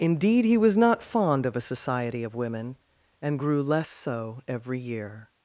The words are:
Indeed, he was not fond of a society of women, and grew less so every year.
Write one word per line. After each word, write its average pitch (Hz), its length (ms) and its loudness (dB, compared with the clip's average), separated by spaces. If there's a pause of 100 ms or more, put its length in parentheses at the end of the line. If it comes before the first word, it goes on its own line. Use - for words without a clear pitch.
Indeed, 175 440 4
he 226 120 4
was 214 220 6
not 233 240 4
fond 156 420 2
of 120 100 -2
a 123 60 -2
society 120 600 -4
of 110 100 -8
women, 117 420 -6 (460)
and 147 160 -2
grew 143 240 0
less 151 260 0
so 117 600 -8
every 123 320 -6
year. 110 520 -10 (160)